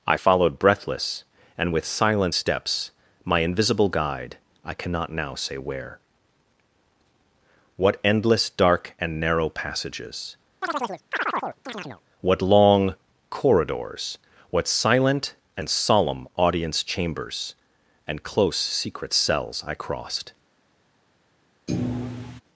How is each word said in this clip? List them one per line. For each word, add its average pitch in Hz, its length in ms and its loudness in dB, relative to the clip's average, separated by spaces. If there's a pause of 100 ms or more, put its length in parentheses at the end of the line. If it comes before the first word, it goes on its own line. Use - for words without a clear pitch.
I 78 100 2
followed 90 440 4
breathless - 680 0 (320)
and 87 160 -2
with 80 120 0
silent 104 520 2
steps - 580 -4 (340)
my 87 160 2
invisible 101 480 2
guide 69 500 -4 (280)
I 80 80 -8
cannot 85 380 -4
now 76 220 -6
say - 220 -8
where. 65 440 -10 (1800)
What 120 280 2
endless 107 460 4
dark 87 500 2
and 82 200 -4
narrow 82 300 2
passages, - 840 -10 (1900)
what 92 200 2
long 101 540 6 (340)
corridors, 71 880 0 (340)
what 85 160 0
silent 131 680 2 (240)
and 73 120 -8
solemn 73 580 2 (100)
audience 85 460 0
chambers 71 720 -6 (520)
and 76 160 -6
close 95 340 0
secret - 560 -6
cells 65 540 -2
I 76 80 -6
crossed! - 580 -8 (2250)